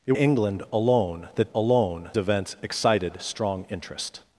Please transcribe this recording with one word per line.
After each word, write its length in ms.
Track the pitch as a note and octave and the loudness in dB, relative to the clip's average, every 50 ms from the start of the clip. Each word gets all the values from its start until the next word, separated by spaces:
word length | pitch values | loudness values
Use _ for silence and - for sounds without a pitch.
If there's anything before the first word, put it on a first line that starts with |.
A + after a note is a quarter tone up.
| _ | _
It 60 | C3 | 0
England 520 | C3 C#3 C#3+ D3 C#3+ A#2+ G#2 G2+ G2 F#2+ - - | 2 4 4 4 4 2 2 0 -2 -4 -8 -4
alone 560 | - A2 A2 B2 B2+ A#2+ G2+ F2 E2+ E2+ F2 F2 - | -2 0 4 4 4 4 2 0 -6 -10 -12 -8 -2
that 140 | - G#2+ - - | -2 -2 0 0
alone 560 | A2+ G#2+ A#2 B2 B2 A2 F2+ E2+ E2+ F2 G#2 - | 0 2 4 4 4 4 2 -2 -6 -10 -4 -4
events 400 | A2+ F#2+ F#2+ G#2 G2+ F#2+ - - - | -2 0 2 0 0 -2 -6 -10 -12
excited 580 | - G2 - - - A#2 A2 G2+ F2+ E2+ - - | -10 -8 -6 2 4 4 4 4 2 -2 -6 -8
strong 460 | - - - - A2+ G2+ G2 F#2 F#2+ - | -10 -10 -6 -4 -4 -2 -2 -4 -6 -8
interest. 500 | G#2 F2 - - D2+ - - - - - _ _ _ | -10 -10 -10 -12 -12 -10 -10 -12 -12 -18 _ _ _